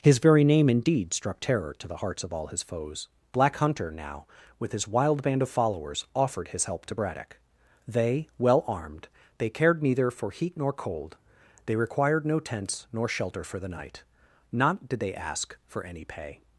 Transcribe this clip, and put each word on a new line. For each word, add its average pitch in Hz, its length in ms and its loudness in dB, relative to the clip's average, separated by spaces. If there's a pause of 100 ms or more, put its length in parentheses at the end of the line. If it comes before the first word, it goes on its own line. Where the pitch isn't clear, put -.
His 139 160 8
very 156 260 8
name 147 240 6
indeed 120 460 2
struck - 260 -6
terror 78 380 -2
to - 100 -12
the 85 100 -8
hearts 90 260 -6
of 87 100 -8
all 78 140 -6
his - 160 -6
foes. 76 440 -10 (260)
Black 135 240 4
Hunter 147 340 0
now 73 340 -12 (320)
with 117 140 -6
his 107 160 -4
wild 139 340 2
band 135 220 0
of 127 60 -2
followers 95 680 -2
offered 131 340 0
his - 160 -4
help - 220 -8
to 107 80 -6
Braddock. 95 440 -6 (480)
They 120 420 0 (100)
well 123 280 4
armed, 80 440 -8 (300)
they 113 100 -2
cared 160 340 2
neither 127 260 2
for 107 200 -6
heat 175 260 -6
nor 139 160 -2
cold. 82 460 -8 (480)
they 110 100 0
required 143 500 2
no 156 140 0
tents 107 520 -8
nor 113 160 -4
shelter 92 360 -4
for - 160 -10
the 92 80 -8
night; 76 360 -12 (500)
not 139 340 0
did 113 140 -6
they 95 120 -4
ask - 440 -10 (100)
for 98 160 -10
any 85 220 -14
pay. 73 340 -14 (180)